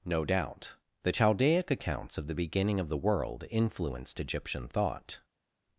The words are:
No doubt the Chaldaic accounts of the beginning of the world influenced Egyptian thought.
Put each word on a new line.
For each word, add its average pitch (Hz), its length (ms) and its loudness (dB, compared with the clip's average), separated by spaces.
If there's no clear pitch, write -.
No 82 200 2
doubt - 520 -2
the 90 100 2
Chaldaic 123 600 4
accounts - 460 -2
of 73 100 -4
the 78 80 -2
beginning 95 440 2
of 85 80 0
the 76 100 0
world 73 520 0
influenced 82 720 0
Egyptian 69 480 -4
thought. - 500 -2